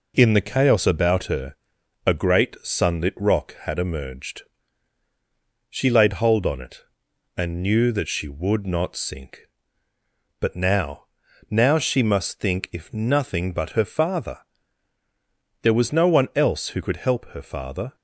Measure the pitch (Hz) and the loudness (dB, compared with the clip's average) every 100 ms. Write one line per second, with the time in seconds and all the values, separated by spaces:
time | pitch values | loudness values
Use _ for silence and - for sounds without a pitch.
0 | _ - 117 107 - 131 139 107 98 78 | _ 4 6 4 2 2 4 4 2 2
1 | 87 92 - 78 67 - _ _ _ _ | 2 0 -2 -4 -4 -14 _ _ _ _
2 | - 82 92 92 127 - - - 92 85 | -2 0 2 2 2 -4 -10 -2 0 0
3 | 87 - 101 87 - - - 78 90 80 | -4 -2 0 0 -2 -10 -6 -4 -4 -4
4 | 67 65 - - - _ _ _ _ _ | -8 -10 -14 -14 -20 _ _ _ _ _
5 | _ _ _ _ _ _ _ - 131 120 | _ _ _ _ _ _ _ -2 2 4
6 | 131 95 117 110 87 67 64 - _ _ | 4 2 2 2 0 -4 -10 -18 _ _
7 | _ _ _ - 87 85 92 110 120 107 | _ _ _ -6 -4 -2 0 2 2 0
8 | 80 - 73 71 92 107 98 87 90 - | -4 -6 -8 -4 -2 -2 -2 -2 -2 -6
9 | - 67 67 - _ _ _ _ _ _ | -10 -12 -14 -20 _ _ _ _ _ _
10 | _ _ _ _ - 87 92 98 73 71 | _ _ _ _ -6 -2 0 0 -2 -8
11 | _ _ _ _ _ 107 127 156 - 139 | _ _ _ _ _ 2 4 2 0 0
12 | 110 101 - - 98 92 - 85 - 110 | 2 0 -2 -6 -4 -2 -6 -10 -8 -6
13 | 113 143 135 90 92 85 80 - 104 - | 0 0 0 -4 -2 -4 -2 -2 -2 -2
14 | 165 185 104 64 _ _ _ _ _ _ | -2 -2 -6 -14 _ _ _ _ _ _
15 | _ _ _ _ _ _ 113 113 120 156 | _ _ _ _ _ _ 0 2 0 2
16 | 180 156 131 139 139 78 - 95 90 85 | 4 4 2 0 0 0 -6 -6 -6 -4
17 | 127 123 - - - 73 65 73 123 _ | -2 -2 -4 -14 -10 -10 -8 -8 -10 _